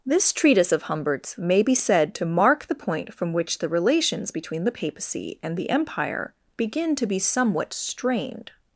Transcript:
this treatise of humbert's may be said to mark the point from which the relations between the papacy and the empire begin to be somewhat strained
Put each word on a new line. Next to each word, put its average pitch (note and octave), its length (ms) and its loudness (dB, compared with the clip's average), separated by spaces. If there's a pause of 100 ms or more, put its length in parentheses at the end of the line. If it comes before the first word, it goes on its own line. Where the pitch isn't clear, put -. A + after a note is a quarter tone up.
this E4 280 2
treatise G3+ 380 4
of D#3 120 2
humbert's D3 540 -4
may F#3 240 4
be B3+ 140 4
said F3 400 2
to F3+ 100 -2
mark F#3+ 400 4
the - 100 -4
point - 380 -6
from E3+ 200 -4
which E3 260 -2
the D#3+ 100 -2
relations F3+ 600 0
between E3 340 -6
the A#3 80 2
papacy - 760 -6
and E3 140 -4
the F3+ 140 -4
empire - 640 -2 (200)
begin D4+ 420 -2
to A#3+ 100 -2
be F#3+ 120 -2
somewhat G#3+ 540 0
strained - 800 -4 (240)